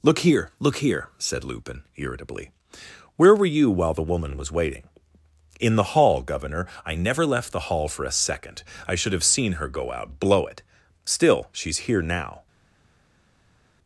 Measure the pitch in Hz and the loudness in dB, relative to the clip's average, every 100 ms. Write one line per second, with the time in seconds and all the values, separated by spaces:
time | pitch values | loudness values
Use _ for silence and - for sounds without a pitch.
0 | - 160 180 131 - _ 143 - 139 80 | 4 4 4 4 0 _ -2 0 0 -2
1 | - _ - 62 60 57 62 62 _ - | -6 _ -6 -6 -6 -10 -10 -14 _ -10
2 | 67 64 69 50 - _ _ - - - | -8 -8 -12 -12 -14 _ _ -20 -20 -20
3 | - - 175 208 190 151 135 90 82 80 | -18 6 8 8 4 4 4 4 0 0
4 | 80 87 76 67 71 80 80 - - _ | -2 -2 -4 -8 -4 -2 -2 -4 -18 _
5 | _ _ _ _ _ - 117 110 98 156 | _ _ _ _ _ -2 2 2 2 4
6 | 139 69 64 71 69 78 92 - 80 80 | 4 4 -2 -6 -4 -6 -8 -10 -8 -2
7 | 98 131 160 123 - 98 - 82 73 - | -2 0 0 0 -4 -8 -4 -4 -4 -4
8 | 65 - - - - - - - - 92 | -4 -2 -2 -4 -10 -18 -18 -14 -6 -4
9 | - 87 - - 113 82 71 67 62 62 | -2 0 0 0 0 -4 -6 -6 -8 -8
10 | 53 69 95 98 - - _ _ _ _ | -12 -4 2 2 0 -10 _ _ _ _
11 | - - 165 76 - - - 82 - 107 | -6 2 4 4 0 -10 -6 -6 0 0
12 | 80 87 65 - _ _ _ _ _ _ | 0 -4 -6 -14 _ _ _ _ _ _
13 | _ _ _ _ _ _ _ _ | _ _ _ _ _ _ _ _